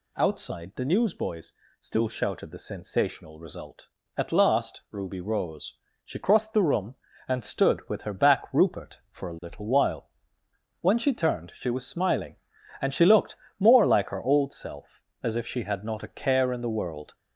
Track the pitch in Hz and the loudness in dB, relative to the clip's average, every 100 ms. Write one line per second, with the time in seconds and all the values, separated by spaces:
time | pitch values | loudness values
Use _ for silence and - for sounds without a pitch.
0 | _ - 165 202 - 87 85 - 131 202 | _ 0 0 0 -6 -6 -8 -4 0 2
1 | 233 - 98 82 - _ _ _ - 113 | 2 -2 -4 -4 -12 _ _ _ -4 0
2 | 113 - 107 92 82 87 - 95 - 120 | 0 -2 -4 -4 -10 -8 -8 -6 -2 0
3 | 98 - 80 78 80 87 76 - - _ | 0 -4 -14 -12 -10 -10 -10 -14 -20 _
4 | _ - 131 170 190 117 113 - _ 104 | _ -6 0 2 4 2 0 -10 _ -8
5 | 95 92 92 107 87 78 - _ _ _ | -6 -6 -2 -2 -2 -8 -12 _ _ _
6 | - - - 208 - 214 170 117 98 - | -12 -6 2 2 4 0 2 0 -2 -14
7 | _ _ - 127 - - 190 101 - 104 | _ _ -4 -4 -4 2 2 2 -4 -6
8 | 107 98 143 135 - 139 190 - 73 - | -4 2 4 4 0 0 0 0 -14 -20
9 | _ - 92 82 85 - 104 139 113 78 | _ -10 -8 -6 -10 -8 0 2 2 -2
10 | _ _ _ _ _ _ _ _ 185 226 | _ _ _ _ _ _ _ _ 0 2
11 | 285 - 160 92 87 - 127 123 - - | 0 0 0 0 -8 -6 -2 -2 -2 -2
12 | 185 127 78 - _ _ - - 139 - | 0 0 -2 -12 _ _ -20 -6 -4 4
13 | 170 214 - - _ _ 202 254 151 107 | 6 6 4 -18 _ _ 6 8 6 4
14 | 98 98 127 147 139 - 82 73 _ _ | 2 -4 2 2 2 -4 -6 -10 _ _
15 | _ _ 123 113 - 123 98 98 107 107 | _ _ -2 -2 -4 -6 -4 -4 -4 -6
16 | - - - 131 127 123 120 110 90 76 | -8 -6 0 2 0 -2 -2 -2 -2 -6
17 | 76 _ _ | -12 _ _